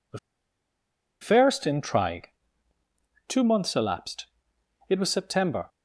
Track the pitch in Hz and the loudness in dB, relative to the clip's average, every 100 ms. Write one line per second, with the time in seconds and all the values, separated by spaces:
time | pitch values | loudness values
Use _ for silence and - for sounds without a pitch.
0 | _ - _ _ _ _ _ _ _ _ | _ -18 _ _ _ _ _ _ _ _
1 | _ _ - 226 269 - 156 143 - 107 | _ _ 2 4 6 2 -2 -2 0 0
2 | 90 87 - _ _ _ _ _ _ _ | 0 -6 -14 _ _ _ _ _ _ _
3 | _ _ - 254 233 220 175 131 107 87 | _ _ -4 0 2 2 0 -2 -2 -4
4 | - - - _ _ _ _ _ _ 190 | -8 -16 -18 _ _ _ _ _ _ -2
5 | 196 202 185 190 185 104 - _ | 0 -2 -2 -2 0 -2 -8 _